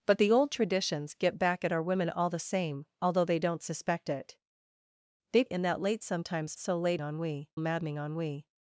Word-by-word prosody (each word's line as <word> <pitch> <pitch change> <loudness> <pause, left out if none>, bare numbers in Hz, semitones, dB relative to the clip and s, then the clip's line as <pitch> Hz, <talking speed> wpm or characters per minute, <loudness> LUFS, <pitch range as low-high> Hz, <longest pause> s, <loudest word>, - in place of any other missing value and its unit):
But 205 -1 +6
the 210 +1 +6
old 275 +5 +6
traditions 185 - 0
get 180 -2 0
back 180 -1 +2
at 175 - +1
our 165 -1 +1
women 185 0 +1
all 175 +1 0
the 170 -1 -4
same, 160 -5 -2 0.2
although 180 0 +4
they 170 -1 +2
don't 170 -1 -1
suspect 170 +1 -3
it. - - -5 0.9
They 235 +3 +7
in 180 -7 -4
that 175 -3 +1
late 210 +4 0
sometimes 170 -4 -4
so 185 -3 -1
late 175 -2 +1
ennui 150 0 -5
maddening 160 -1 -2
ennui. 150 0 -5
170 Hz, 185 wpm, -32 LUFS, 160-185 Hz, 0.9 s, They